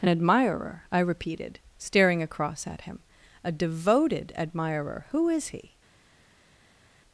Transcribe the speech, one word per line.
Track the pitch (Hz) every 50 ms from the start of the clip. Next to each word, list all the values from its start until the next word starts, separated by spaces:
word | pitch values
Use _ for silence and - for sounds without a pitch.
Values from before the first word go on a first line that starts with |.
| -
"An |
admirer!" | 180 170 165 170 170 220 247 262 208 160 - - - - 165 - - 185
I | 180
repeated, | 180 175 170 175 - 170 160 - - - - - _ - _
staring | - - - - 202 190 180 175 170 160
across | 156 - - 151 147 156 - - -
at | 160 - -
him. | 175 - - _ _ _ _ - - - - -
"A | 175
devoted | 160 151 175 165 160 160 165 202 220 277 320 302 180 - - 165 -
admirer! | - 165 160 165 165 160 160 156 151 147 - - - - -
Who | - 302 330
is | 339 330 311 - -
he? | - - - - _ _ _ _ _ _ _ _ _ _ _ _ _ _ _ _ _ _ _ _ _ _ _ _ _ _ _ _